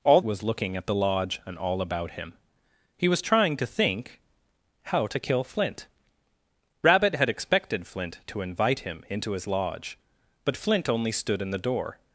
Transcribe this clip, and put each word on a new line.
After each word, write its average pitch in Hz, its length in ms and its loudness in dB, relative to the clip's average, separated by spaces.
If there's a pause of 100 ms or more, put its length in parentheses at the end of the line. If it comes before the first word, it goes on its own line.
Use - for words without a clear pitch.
All 143 200 8
was 107 200 -2
looking 101 340 -2
at 90 80 -6
the 104 80 0
lodge 95 540 0
and 90 100 -10
all 92 240 -2
about 85 300 -4
him. 82 220 -10 (640)
He 180 120 0
was 175 140 2
trying 202 360 2
to 127 80 -2
think - 560 -2 (640)
how 123 240 0
to 131 120 -4
kill 127 240 0
Flint. - 440 -4 (960)
Rabbit 185 320 6
had 135 120 2
expected 113 600 -2
Flint 87 400 -6
to 101 140 -6
invite 107 380 0
him 80 300 -10
into 104 220 -4
his 92 160 -4
lodge. 95 500 -4 (460)
But 135 120 -2
Flint 208 320 0
only 113 240 0
stood 101 300 -2
in 95 80 -4
the 98 80 -2
door. 98 400 -4 (160)